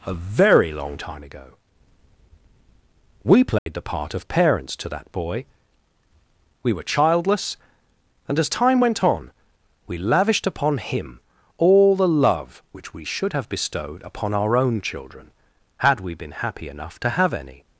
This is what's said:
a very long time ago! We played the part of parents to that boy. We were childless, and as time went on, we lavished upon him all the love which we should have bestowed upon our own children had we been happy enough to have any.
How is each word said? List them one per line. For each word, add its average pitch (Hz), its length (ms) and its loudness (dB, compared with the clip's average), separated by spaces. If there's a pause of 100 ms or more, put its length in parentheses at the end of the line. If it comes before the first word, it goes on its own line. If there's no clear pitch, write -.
a 95 80 -6
very 104 580 4
long 73 260 -8
time 73 260 -12
ago! 71 340 -20 (1700)
We 214 200 6
played - 300 -2
the - 80 -6
part 73 320 -6
of 92 140 -8
parents 127 500 0
to - 120 -10
that 73 220 -10
boy. 90 340 -6 (1160)
We 120 100 2
were - 240 -4
childless, 170 600 2 (680)
and 143 120 0
as 160 100 0
time 254 320 2
went 240 240 2
on, 85 300 0 (560)
we 87 100 -6
lavished 165 480 0
upon 147 320 -2
him 82 420 -8 (380)
all 196 380 6
the 185 120 2
love 110 540 2 (100)
which - 200 -16
we 80 120 -12
should - 280 -4
have 135 160 -4
bestowed 80 540 -6
upon 101 320 -6
our 107 220 2
own 123 260 2
children - 480 -12 (480)
had 131 220 2
we 92 140 -6
been 80 180 -12
happy 104 360 -8
enough 73 320 -12
to 120 100 -2
have 175 220 0
any. 67 340 -12 (140)